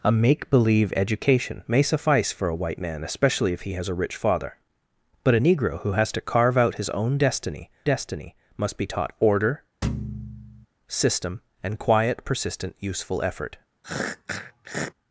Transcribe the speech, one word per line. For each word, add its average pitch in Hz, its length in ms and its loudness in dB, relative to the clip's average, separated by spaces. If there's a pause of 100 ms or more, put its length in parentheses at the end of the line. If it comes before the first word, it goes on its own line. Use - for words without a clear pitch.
A 104 80 4
make 117 380 4
believe 110 460 6
education 110 720 0
may 120 160 2
suffice 143 480 2
for - 160 -2
a 82 80 0
white 85 240 -4
man 80 240 -6
especially 107 500 0
if 87 80 -6
he 98 120 -6
has 90 140 -6
a 95 60 -4
rich 87 220 -2
father, 90 420 -2 (680)
but 123 120 6
a 113 40 4
Negro 123 440 2
who 101 120 -2
has 107 200 0
to - 80 -4
carve 123 360 2
out 120 200 2
his 98 140 -4
own 120 280 0
destiny 123 500 -2 (160)
destiny 98 500 -4 (220)
must 104 200 -4
be 101 100 -2
taught - 320 -4
order, 107 460 2 (1200)
system, - 540 -2 (200)
and 101 160 -4
quiet, 113 460 2
persistent, - 560 -4
useful 92 420 -4
effort. - 360 -6 (1500)